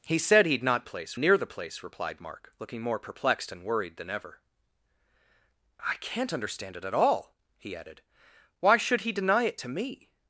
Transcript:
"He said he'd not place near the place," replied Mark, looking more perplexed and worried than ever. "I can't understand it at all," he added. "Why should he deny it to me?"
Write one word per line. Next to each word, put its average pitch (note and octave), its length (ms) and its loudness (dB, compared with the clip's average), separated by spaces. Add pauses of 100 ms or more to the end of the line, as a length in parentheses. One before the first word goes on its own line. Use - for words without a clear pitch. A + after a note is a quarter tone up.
"He E3 120 0
said G#3 280 6
he'd C3 180 0
not B2+ 220 2
place - 380 -10
near F3+ 180 6
the A#2 80 -2
place," - 380 -10
replied E2 360 -6
Mark, D#2+ 380 -14
looking A2+ 240 -8
more A#2 160 0
perplexed - 540 -2
and F2+ 120 -14
worried G2 340 -2
than F2 120 -10
ever. G2 300 -8 (1400)
"I - 160 -4
can't B3+ 380 -4
understand G#2 420 -6
it F2 100 -10
at F#2+ 80 -4
all," G3+ 420 2 (200)
he F#2 200 -10
added. E2 260 -14 (580)
"Why G#3+ 180 8
should A#3 240 0
he A3+ 100 -4
deny G3 320 2
it - 160 -2
to B2+ 100 -10
me?" G3 460 -8 (160)